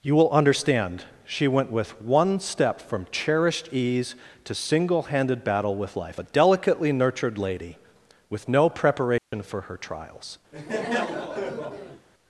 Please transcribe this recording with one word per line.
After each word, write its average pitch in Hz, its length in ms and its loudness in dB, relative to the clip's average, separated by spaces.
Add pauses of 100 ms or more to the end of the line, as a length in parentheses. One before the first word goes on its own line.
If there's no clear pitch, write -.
You 143 120 2
will 156 160 6
understand 131 720 4 (220)
she - 220 0
went 131 240 2
with 110 300 -4
one 160 380 4
step - 420 -2
from 95 300 -6
cherished 160 600 0
ease 123 440 -2 (300)
to 107 100 -6
single 170 480 0
handed 131 400 -2
battle 101 320 0
with 98 200 -6
life, 87 260 -8
a 92 40 -10
delicately 175 720 2
nurtured 127 460 0
lady, 90 400 -6 (500)
with 104 200 -8
no 143 200 4
preparation 123 720 0
for 101 200 -8
her 90 160 -14
trials." - 600 -14 (1900)